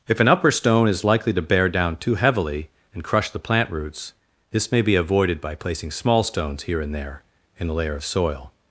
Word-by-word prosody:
If - - 0
an - - +5
upper - - +6
stone 115 -1 +3
is 95 -4 -1
likely 110 +1 +2
to 90 - -1
bear 95 +3 +3
down 85 -3 -1
too 115 +8 -1
heavily 80 - 0 0.2
and - - -11
crush - - 0
the - - -9
plant 115 +1 0
roots, 75 -2 -8 0.4
this 110 0 -1
may 120 -1 +4
be 105 -3 +3
avoided 90 -1 +1
by - - -8
placing 80 - -7
small 115 +6 +2
stones 75 -10 -5
here 85 -3 -3
and 75 -1 -7
there 70 -1 -9 0.3
in 85 - -5
a - - -4
layer 80 -2 -3
of 70 - -10
soil. 75 -5 -3
90 Hz, 220 wpm, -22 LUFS, 75-110 Hz, 0.4 s, upper